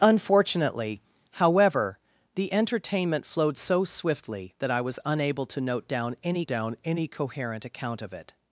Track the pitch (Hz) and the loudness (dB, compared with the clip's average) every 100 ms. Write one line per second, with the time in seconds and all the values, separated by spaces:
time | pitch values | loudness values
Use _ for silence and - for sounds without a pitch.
0 | 214 220 - 196 196 180 143 117 110 107 | 8 6 6 4 4 0 0 0 -6 -6
1 | _ _ _ - 170 180 202 143 101 101 | _ _ _ 2 4 6 6 4 -2 -4
2 | _ _ _ - 196 202 220 233 - 196 | _ _ _ -6 -2 0 0 -2 -2 -2
3 | 180 151 - - 156 143 - 180 190 - | 0 -2 -4 0 0 0 -2 0 0 -2
4 | 170 143 - 104 92 _ 135 123 123 127 | -2 -2 -6 -10 -10 _ -2 -2 -2 -6
5 | 147 151 143 139 131 - 127 123 - 127 | -4 -2 -2 -2 -6 -4 -2 -4 -4 -4
6 | 120 123 175 180 165 120 113 117 165 170 | -4 -6 -4 -4 -4 -4 -4 -6 -4 -4
7 | 160 - 135 147 120 110 120 - 123 117 | -4 -6 -6 -6 -8 -8 -12 -8 -8 -6
8 | 104 90 78 _ _ | -10 -14 -16 _ _